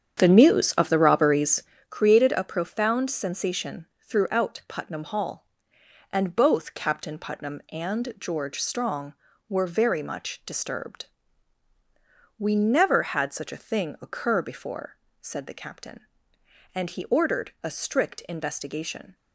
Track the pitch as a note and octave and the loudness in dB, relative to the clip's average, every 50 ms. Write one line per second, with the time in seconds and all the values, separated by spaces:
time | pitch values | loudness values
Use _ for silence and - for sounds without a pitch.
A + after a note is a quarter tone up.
0 | _ _ _ - F#3+ F3 F#3 G#3 C4+ E4+ - - - - - - E3 - E3 D#3 | _ _ _ 4 6 10 10 10 10 10 8 4 0 0 0 0 0 2 4 6
1 | D#3+ D3+ D3 D3+ D#3 D3 D3 D3 D3 D3 - - - _ _ _ _ _ - - | 6 6 6 6 4 4 4 2 2 0 -2 -2 -4 _ _ _ _ _ -4 2
2 | G#3 G#3+ G#3+ A3+ B3+ C4 - - F#3 - - F3 E3+ - - - G#3 A3 A#3 B3 | 4 6 6 6 6 4 2 -2 -6 -4 -4 -4 -4 -4 -4 -2 0 0 0 -2
3 | C4 C4 - - - F3+ F3+ - - F#3 F3+ - - D3 C#3 E3 D#3+ _ _ _ | -2 -4 -4 -4 -4 -4 -4 -2 -2 -2 -4 -4 -8 -8 -10 -12 -14 _ _ _
4 | _ - - G#3+ G3 - - A#3 G#3+ - _ - _ - - - - - E3 D#3 | _ -2 0 0 0 2 0 -2 -2 -2 _ -16 _ -12 -12 -12 -10 -8 -10 -10
5 | D#3 - - G#3+ F#3+ - - - _ _ _ _ _ _ _ _ _ _ - - | -8 -6 -4 -4 -4 -4 -8 -12 _ _ _ _ _ _ _ _ _ _ -20 -20
6 | _ _ - G3 G3 F3 E3+ - A#3+ D#4 C#4+ D#3+ - - _ - - D#3 D3+ - | _ _ -2 0 0 0 2 4 4 4 4 2 -2 -10 _ -6 -4 -4 -4 -4
7 | - D#3 D3+ E3 - - - - D3+ C#3+ D3 C#3+ - _ - D#3+ E3 F3+ G#3 A#3 | -6 -12 -10 -10 -10 -10 -10 -8 -8 -10 -10 -10 -12 _ -10 -8 -6 -4 -4 -4
8 | A#3+ B3+ - - - - E3+ D#3 C#3 C#3 - - - - - B3 B3 A3 E3 C#3+ | -4 -6 -8 -10 -6 -4 -4 -4 -4 -6 -6 -6 -6 -4 -4 -2 -2 -2 -2 -4
9 | C#3+ C#3+ - _ _ _ _ _ _ _ G#3 F#3 F#3 F3 E3+ G#3+ A#3 A#3+ F#3+ D#3 | -8 -10 -16 _ _ _ _ _ _ _ -2 -2 -2 0 0 2 2 2 0 -2
10 | C#3+ C#3+ - - - - - - _ - D#3 - - - C3 F#2+ - - - _ | -4 -8 -10 -8 -10 -12 -12 -12 _ -10 -8 -8 -6 -4 -6 -6 -8 -10 -14 _
11 | - _ _ _ _ _ _ _ _ _ _ _ _ _ _ _ _ _ _ _ | -20 _ _ _ _ _ _ _ _ _ _ _ _ _ _ _ _ _ _ _
12 | _ _ _ _ _ _ _ _ G3+ G#3+ G#3 G#3 G#3 A3 A#3+ D4+ F#4+ F#4+ C4 E3 | _ _ _ _ _ _ _ _ -2 0 2 2 2 4 4 4 4 4 2 0
13 | E3 - - D3+ C#3 C#3 - - D#3 - - - - - A3 G#3+ F3 D3+ - _ | 0 0 -2 -2 -2 -2 -4 -8 -8 -8 -10 -14 -8 -4 -2 -2 -2 -4 -8 _
14 | - - - - - A#3+ A3+ F#3+ D3+ - - - - - G2 - - - - _ | -14 -14 -12 -6 -2 -2 -2 -2 -2 -6 -12 -10 -10 -10 -10 -10 -12 -14 -18 _
15 | _ _ _ _ - - - - - - - - - D3 - - - - - - | _ _ _ _ -12 -8 -8 -8 -10 -10 -16 -14 -14 -14 -14 -14 -16 -16 -16 -18
16 | _ _ _ _ _ _ _ _ _ _ _ _ _ _ _ F#3 F3+ F3 - - | _ _ _ _ _ _ _ _ _ _ _ _ _ _ _ -6 -6 -6 -6 -10
17 | - - A#3+ D4+ E4+ - F3 B2 - - _ _ - E3 - - - - - C#4 | -2 2 2 2 2 2 0 -4 -4 -8 _ _ -8 -6 -4 -4 -6 -2 0 -2
18 | F#3+ - - - - - E3+ D#3+ D3 D3 - - - C#3+ - D#3 D#3+ - - - | -2 -2 -6 -16 -12 -10 -8 -6 -6 -6 -6 -6 -8 -6 -8 -8 -8 -8 -10 -12
19 | - - F#3 _ _ _ | -14 -18 -20 _ _ _